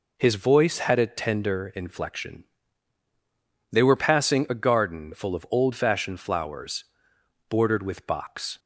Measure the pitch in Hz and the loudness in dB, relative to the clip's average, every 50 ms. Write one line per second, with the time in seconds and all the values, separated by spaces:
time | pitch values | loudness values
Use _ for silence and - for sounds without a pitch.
0 | _ _ _ _ - 123 107 104 - 127 139 147 156 170 - - - - 127 120 | _ _ _ _ 2 2 2 2 2 4 6 6 6 4 0 -4 0 2 2 2
1 | 117 110 - - - 117 107 104 104 104 95 92 95 98 - 95 90 87 - - | 2 -2 -2 -6 -4 -2 -2 0 -2 -2 -2 -4 -4 -8 -8 -8 -8 -8 -6 -8
2 | 80 78 - - - - - - - _ _ _ _ _ _ _ _ _ _ _ | -8 -8 -8 -12 -12 -12 -14 -16 -20 _ _ _ _ _ _ _ _ _ _ _
3 | _ _ _ _ _ _ _ _ _ _ _ _ _ _ - 110 127 131 135 - | _ _ _ _ _ _ _ _ _ _ _ _ _ _ 2 4 6 6 4 4
4 | - - 156 151 135 - 147 131 147 - 123 113 - 131 120 113 107 90 85 80 | 4 2 2 2 2 2 0 0 0 -2 -4 -2 2 2 2 2 2 0 -4 -10
5 | 78 78 - - - 98 90 82 - - 110 123 127 131 117 - 127 113 104 95 | -12 -12 -12 -8 -6 -4 -4 -4 -4 -2 0 2 2 0 0 0 0 0 2 0
6 | - - 92 87 - - 92 85 80 76 73 67 - - - - - _ _ _ | -2 -8 -10 -10 -4 -4 -4 -4 -4 -6 -10 -12 -12 -10 -12 -12 -12 _ _ _
7 | _ _ _ _ _ _ _ _ _ _ 113 110 113 107 110 101 95 95 90 - | _ _ _ _ _ _ _ _ _ _ 0 0 2 2 2 0 -2 -6 -8 -8
8 | _ - 80 73 - - _ - - - - - _ | _ -6 -6 -6 -6 -12 _ -12 -12 -12 -12 -14 _